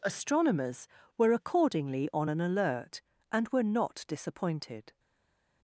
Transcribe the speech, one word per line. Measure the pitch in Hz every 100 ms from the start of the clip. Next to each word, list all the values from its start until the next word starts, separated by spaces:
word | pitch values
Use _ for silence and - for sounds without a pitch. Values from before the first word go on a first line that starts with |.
Astronomers | 196 - - 294 330 165 127 123 - - - -
were | 226
accordingly | 233 - 359 311 160 139 135 139
on | 156 151
an | 156
alert, | 175 180 185 123 - - _ _ _
and | 220 226
were | 262
not | 220 226 185 - -
disappointed. | 151 - - 180 156 - 110 - _ _ _ _ _ _ _ _